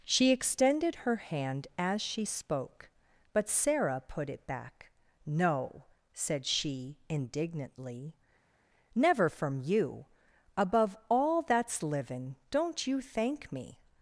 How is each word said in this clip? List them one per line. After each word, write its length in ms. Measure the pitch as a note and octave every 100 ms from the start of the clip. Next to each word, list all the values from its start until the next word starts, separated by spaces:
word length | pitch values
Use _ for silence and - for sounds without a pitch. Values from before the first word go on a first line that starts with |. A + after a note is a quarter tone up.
She 280 | - - B3+
extended 640 | C4 - - C4 D4+ E4+
her 220 | - B3 A3+
hand 500 | - D3+ C3+ C3+ - -
as 240 | F3+ G#3
she 240 | - -
spoke, 640 | G#3+ - - C#3+ B2 _ - _ _ _ _
but 140 | G#3+ G#3+
Sarah 520 | - C#4+ D4 F3 C3 -
put 220 | - C#3+
it 160 | C3+ -
back. 460 | C3 A#2+ _ - _ _ _ -
"No," 580 | D3+ F3+ C#3 B2+ - - _ _
said 320 | - - D3 -
she, 500 | - D#3 C3 B2+ D3 _
indignantly, 1040 | D3+ B2 D3 E3 E3 B2+ - B2+ A#2+ D3 - _ _ _ _ _ _ _
"never 340 | A3+ D#4+ C#4+ E3
from 320 | - D3 C3+
you; 460 | C3 G#3+ D3 A2+ - _ _ _ _ -
above 400 | G3 A3+ G#3+ F#3+ _
all 320 | B3 D4 E4
that's 400 | D#4+ A#3+ A#3+ -
livin' 540 | D#3 C#3+ B2+ B2+ C3 C3+ _
don't 360 | C#4 E4+ - -
you 160 | C4+
thank 500 | B3+ - A#3 D4 -
me. 300 | C3+ A#2+ - _ _